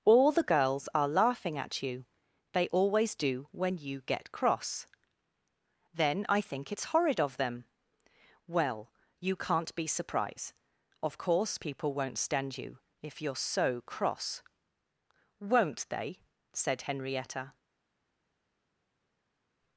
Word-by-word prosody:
All 255 +7 +9
the 330 +2 +4
girls 140 - +3
are 145 -2 +4
laughing 175 - +3
at - - -4
you; 130 -1 -4 0.5
they 180 -1 +3
always 210 +4 +4
do 135 -1 -1
when 185 0 -1
you 140 -3 -7
get - - -3
cross." - - 0 1.1
"Then 165 +4 +2
I 200 +1 +4
think 140 -6 -8
it's 205 - -4
horrid 320 -3 +4
of 135 -3 +1
them." 125 -2 -2 0.8
"Well, 125 -10 -1 0.3
you 190 +2 0
can't 165 -2 0
be 165 - -2
surprised; 155 - -2 0.5
of 155 -1 -3
course 180 +4 +1
people 150 -1 -3
won't 135 -2 -3
stand 135 -1 0
you, 130 - -9 0.2
if 150 -3 -11
you're 145 -4 -2
so 120 -1 +1
cross." - - -3 1.0
"Won't 220 +1 +2
they?" - - -5 0.3
said 130 -1 0
Henrietta. 135 -1 -4
150 Hz, 120 wpm, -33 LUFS, 135-190 Hz, 1.1 s, All